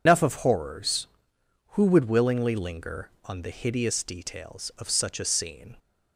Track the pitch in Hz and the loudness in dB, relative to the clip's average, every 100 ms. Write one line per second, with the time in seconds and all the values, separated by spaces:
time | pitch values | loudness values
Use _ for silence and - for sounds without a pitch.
0 | 160 170 143 - 135 95 73 82 101 - | 8 6 4 2 2 2 -2 -8 -4 -4
1 | - _ _ _ _ _ _ - 202 180 | -6 _ _ _ _ _ _ 2 6 6
2 | 113 113 123 123 120 110 87 82 85 82 | 6 2 4 2 0 -2 -4 -8 -10 -12
3 | - _ - 95 90 - 120 123 117 - | -12 _ -12 -10 -10 -6 -4 -2 -2 -2
4 | - 90 - 90 80 - - - - - | -6 -10 -12 -12 -14 -12 -12 -12 -4 -2
5 | 98 - 98 - 82 69 - 123 _ _ | -2 -6 -2 -2 -4 -12 -20 -20 _ _
6 | _ | _